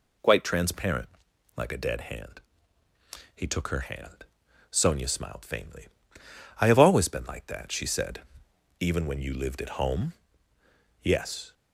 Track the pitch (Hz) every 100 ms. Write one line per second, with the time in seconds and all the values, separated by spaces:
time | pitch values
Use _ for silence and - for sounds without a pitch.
0 | _ _ - 104 - 87 87 - 98 67
1 | - - _ _ _ - 58 64 64 58
2 | - 57 50 - _ _ _ _ _ _
3 | _ - - - 65 - - 67 - -
4 | - - - _ _ _ _ - 87 71
5 | 62 - 50 52 - 55 50 - - _
6 | _ - - - - - 107 117 160 156
7 | - 65 64 - - - - - - -
8 | 50 - - - _ _ _ _ 87 85
9 | 78 69 67 65 65 64 - - 67 67
10 | 156 - _ _ _ _ _ _ _ _
11 | 85 - - - - _ _